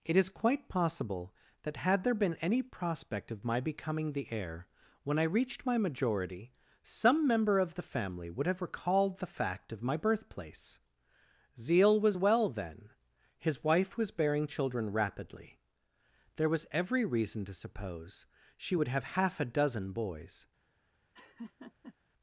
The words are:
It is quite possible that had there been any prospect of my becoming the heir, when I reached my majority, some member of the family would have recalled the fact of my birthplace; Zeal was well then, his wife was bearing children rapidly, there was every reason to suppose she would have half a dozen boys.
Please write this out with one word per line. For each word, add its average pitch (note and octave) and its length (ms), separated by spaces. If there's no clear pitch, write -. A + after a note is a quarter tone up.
It E3 140
is F#3 120
quite - 400
possible G2+ 640
that D3+ 140
had F#3 260
there A#3+ 120
been G3 260
any G#3+ 200
prospect - 720
of G#2+ 140
my A#2+ 140
becoming D#3 540
the C#3 180
heir, F2+ 360
when D3 160
I D#3+ 40
reached A3 420
my B3 120
majority, A2+ 760
some D4 440
member A3 320
of E3+ 160
the D3+ 80
family F#2 460
would A#2 180
have F#3 160
recalled F#3+ 560
the F3+ 80
fact - 440
of G#2+ 120
my C3 140
birthplace; - 800
Zeal F3+ 420
was G#3 160
well G#3 320
then, G2 440
his D3+ 240
wife E3+ 360
was A3+ 140
bearing D3 360
children B2 420
rapidly, G2+ 680
there D#3 120
was D#3 220
every F#3+ 320
reason A2+ 400
to G2 100
suppose F2+ 720
she - 220
would D#3 100
have C3 160
half - 380
a D3+ 40
dozen A#2 460
boys. F#2+ 560